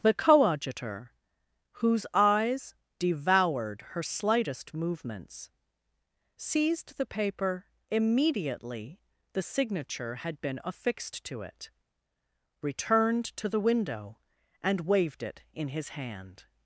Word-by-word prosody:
The 220 Hz, 0 st, +7 dB
coadjutor, 140 Hz, -, +4 dB, 0.6 s
whose 230 Hz, -2 st, +2 dB
eyes 215 Hz, +6 st, +4 dB, 0.2 s
devoured 160 Hz, -, +2 dB
her 170 Hz, -, -4 dB
slightest 210 Hz, -, 0 dB
movements, 155 Hz, -, -6 dB, 0.8 s
seized 315 Hz, +1 st, -1 dB
the 270 Hz, -, -1 dB
paper 195 Hz, -3 st, -2 dB, 0.2 s
immediately 195 Hz, -, 0 dB, 0.3 s
the 190 Hz, -, -1 dB
signature 175 Hz, -, -3 dB
had 160 Hz, +2 st, -7 dB
been 135 Hz, -3 st, -4 dB
affixed 185 Hz, +7 st, -4 dB
to -, -, -7 dB
it, 450 Hz, 0 st, -13 dB, 0.9 s
returned 225 Hz, -, +3 dB
to 210 Hz, -, -2 dB
the 215 Hz, +1 st, 0 dB
window 195 Hz, -, 0 dB, 0.4 s
and 190 Hz, 0 st, +1 dB
waved 175 Hz, -4 st, +2 dB
it -, -, -8 dB
in 155 Hz, -2 st, -4 dB
his 150 Hz, +2 st, -6 dB
hand. 100 Hz, -, -10 dB
180 Hz, 105 wpm, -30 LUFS, 135-225 Hz, 0.9 s, The